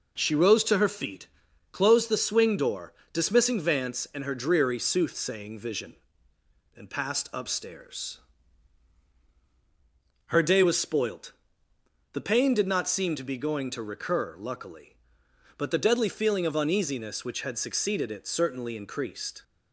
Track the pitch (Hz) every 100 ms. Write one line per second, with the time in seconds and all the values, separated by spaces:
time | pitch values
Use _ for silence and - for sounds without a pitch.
0 | _ - - 151 180 220 - 202 196 -
1 | 117 95 - _ _ _ _ - 196 233
2 | 226 220 - 220 226 196 135 98 85 _
3 | _ 160 160 226 233 233 156 143 127 123
4 | - 143 139 131 131 170 127 120 - 190
5 | 156 - - 110 104 110 113 101 92 -
6 | _ _ _ _ _ _ _ - 101 147
7 | 139 143 - 131 127 - 101 80 - -
8 | - - _ _ _ _ _ _ _ _
9 | _ _ _ _ _ _ _ _ _ _
10 | _ _ _ 165 151 190 180 160 - 151
11 | 120 87 - _ _ _ _ _ _ _
12 | _ - - 226 277 214 185 185 - -
13 | 185 147 131 131 147 147 131 120 107 104
14 | - 175 98 80 110 123 98 80 73 _
15 | _ _ _ _ _ - 147 160 208 240
16 | 220 - 214 202 165 151 151 196 151 131
17 | 110 - 127 - 139 120 117 - - 208
18 | 117 104 - - 170 127 120 113 101 -
19 | 131 - - - _ _ _